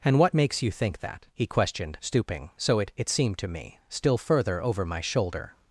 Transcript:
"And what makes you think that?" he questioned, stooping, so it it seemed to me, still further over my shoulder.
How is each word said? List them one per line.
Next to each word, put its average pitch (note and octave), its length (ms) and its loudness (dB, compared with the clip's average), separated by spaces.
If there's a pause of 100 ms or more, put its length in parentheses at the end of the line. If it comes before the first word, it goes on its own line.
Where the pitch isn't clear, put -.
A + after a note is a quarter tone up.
"And C3+ 140 6
what E3+ 180 6
makes D3 300 2
you A2 80 2
think G2+ 300 -4
that?" - 320 -12
he B2 120 -2
questioned, F2+ 540 0
stooping, - 560 -2
so A2+ 240 0
it G2+ 180 -4
it A#2+ 120 -4
seemed A2+ 300 0
to - 80 -6
me, D#2+ 320 -10 (100)
still B2+ 300 2
further G#2+ 420 0
over G2+ 240 -2
my E2 160 -4
shoulder. - 540 -4 (160)